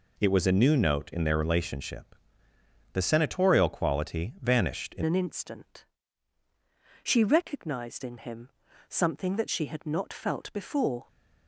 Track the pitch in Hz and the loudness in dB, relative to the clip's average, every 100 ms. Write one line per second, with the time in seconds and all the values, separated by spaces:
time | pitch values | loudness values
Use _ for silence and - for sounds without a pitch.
0 | _ _ 101 95 92 95 131 151 80 73 | _ _ 2 4 4 4 4 4 4 2
1 | - - 78 78 78 85 - 69 - 58 | -2 -2 0 2 2 0 0 -8 -8 -12
2 | - - _ _ _ _ _ _ _ 95 | -14 -20 _ _ _ _ _ _ _ -4
3 | - 156 156 - 190 131 85 - 78 71 | 0 0 0 0 4 6 4 2 0 0
4 | 73 82 98 - 127 123 80 - - - | -2 -4 -6 -4 0 2 0 -4 -12 -6
5 | 160 185 180 - - - - - _ _ | -2 -2 -4 -8 -12 -14 -16 -20 _ _
6 | _ _ _ _ _ _ _ _ _ - | _ _ _ _ _ _ _ _ _ -14
7 | - 240 208 311 - - 160 131 120 - | -2 2 4 2 2 -8 -6 -6 -6 -8
8 | 127 120 123 117 123 _ _ - _ - | -10 -8 -10 -10 -12 _ _ -20 _ 0
9 | 165 139 180 196 - - 139 - 156 156 | 0 0 -2 -2 -4 -4 -4 -4 -4 -4
10 | - - 208 139 - 202 - 294 202 123 | -4 -6 -4 -4 -6 -10 -4 -2 0 -2
11 | - _ _ _ | -10 _ _ _